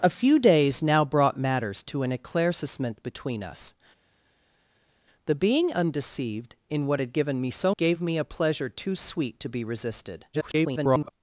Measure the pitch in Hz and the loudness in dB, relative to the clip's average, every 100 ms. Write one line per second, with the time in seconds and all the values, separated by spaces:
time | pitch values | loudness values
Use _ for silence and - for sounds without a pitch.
0 | 180 - 254 302 240 156 143 135 156 151 | 2 2 4 6 8 6 4 2 2 4
1 | 143 147 139 - 131 131 110 98 - 143 | 4 4 4 2 0 0 -2 -8 -8 -4
2 | 127 127 - 170 170 175 147 - 127 107 | -2 -4 -2 0 0 0 -8 -4 -6 -4
3 | 123 - 139 117 90 - - _ _ _ | -12 -8 -6 -6 -8 -12 -20 _ _ _
4 | _ _ _ _ _ _ _ _ _ _ | _ _ _ _ _ _ _ _ _ _
5 | _ _ - 147 196 277 349 180 170 147 | _ _ -2 0 2 2 2 0 0 -2
6 | - - 123 107 120 - _ 151 139 143 | -6 -6 -6 -6 -10 -20 _ -4 0 0
7 | 127 151 143 131 127 - 185 202 165 170 | 0 -2 -2 -2 -4 -2 -2 2 0 0
8 | 170 160 147 - 160 151 131 - 196 190 | -2 -2 -4 -2 -2 0 -6 -6 -6 -6
9 | - - 131 - 127 120 110 113 120 - | -6 -4 -4 -4 -8 -6 -6 -6 -6 -8
10 | - 87 - 151 - 156 160 131 139 131 | -14 -16 -8 -6 -2 -2 0 0 2 2
11 | 147 _ | 0 _